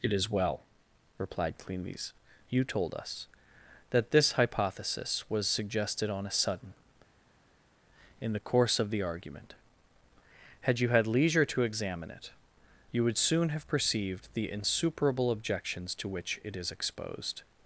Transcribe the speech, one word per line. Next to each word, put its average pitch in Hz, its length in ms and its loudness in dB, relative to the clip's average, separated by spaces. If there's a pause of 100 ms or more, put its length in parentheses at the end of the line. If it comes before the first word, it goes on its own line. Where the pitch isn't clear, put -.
It 110 100 2
is 98 180 0
well, 92 300 0 (580)
replied 87 400 -2
CLEANTHES, 92 520 -8 (380)
you 127 140 2
told 98 320 -2
us, - 320 -10 (640)
that 120 200 4
this 151 220 6
hypothesis - 960 0
was 107 180 0
suggested 107 640 -2
on 98 160 -2
a 101 60 -6
sudden, 95 420 -2 (1500)
in 113 120 -2
the 104 60 -2
course 123 400 4
of 107 100 2
the 104 140 0
argument. 85 520 -8 (1040)
Had 120 180 2
you 120 100 2
had 113 180 6
leisure 151 380 4
to - 180 0
examine 101 480 -2
it, - 200 -14 (600)
you 120 120 2
would 117 140 2
soon 165 320 4
have 151 180 -4
perceived 101 680 -2
the 107 180 -2
insuperable 127 800 0
objections 95 640 -4
to - 140 -6
which 90 340 -4
it 98 120 -8
is 90 160 -6
exposed. - 720 -8 (240)